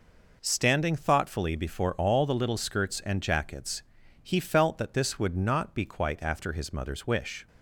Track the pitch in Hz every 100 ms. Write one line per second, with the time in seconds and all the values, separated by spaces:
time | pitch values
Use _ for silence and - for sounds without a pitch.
0 | - - - - - - 123 143 165 160
1 | - 143 - - 85 78 85 - 90 -
2 | 90 123 147 127 123 110 - 104 98 -
3 | - 98 - 80 - 71 - - - -
4 | - - - 180 - 156 156 - 175 131
5 | 135 - 101 90 101 143 - - 90 -
6 | 80 76 80 78 - 78 73 76 67 69
7 | - 110 - - - -